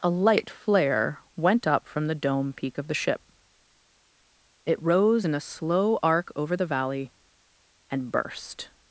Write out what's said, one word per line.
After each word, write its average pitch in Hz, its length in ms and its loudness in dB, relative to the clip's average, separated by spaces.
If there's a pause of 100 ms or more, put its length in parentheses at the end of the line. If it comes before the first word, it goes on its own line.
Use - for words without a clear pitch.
A 180 60 2
light 190 400 2
flare 143 680 0 (160)
went 185 320 2
up 151 180 2
from 151 220 -4
the 156 80 -2
dome 139 380 -2
peak - 260 -6
of 147 80 -10
the 151 80 -4
ship. - 260 -2 (1400)
It 160 160 0
rose 196 460 4
in 156 100 2
a 147 60 -2
slow 190 640 0
arc 165 320 2
over 151 200 -2
the 180 120 -2
valley, 135 460 -4 (800)
and 131 200 -4
burst. - 580 -6 (220)